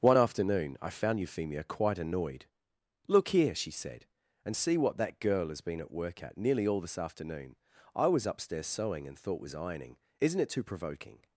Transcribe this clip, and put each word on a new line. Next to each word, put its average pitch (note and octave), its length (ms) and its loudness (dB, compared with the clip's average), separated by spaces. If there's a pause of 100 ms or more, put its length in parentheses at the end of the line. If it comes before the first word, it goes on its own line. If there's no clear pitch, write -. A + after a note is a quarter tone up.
One B2+ 160 10
afternoon F#2+ 640 4
I E2 100 -6
found A2 280 0
Euphemia D#2+ 460 -4
quite G#2 340 -2
annoyed. E2 480 -4 (640)
"Look G3 220 6
here," D#3+ 260 4
she - 160 -6
said, - 340 -12 (380)
"and A2 120 -4
see E3+ 220 0
what C#3 220 2
that A2 220 -2
girl G2 280 2
has D2+ 140 -8
been E2 180 -4
at D#2 100 -10
work E2+ 320 -6
at, - 140 -12
nearly A2 320 2
all G2+ 140 2
this E2+ 160 -8
afternoon. D#2+ 580 -8 (400)
I D3 120 4
was D3 180 2
upstairs E2 400 -4
sewing F2+ 420 -4
and C#2 100 -14
thought F2+ 220 -4
was C#2+ 140 -10
ironing. D2+ 440 -8 (200)
Isn't E3+ 220 2
it C3+ 80 0
too B2+ 140 -4
provoking?" D#2 600 -10 (120)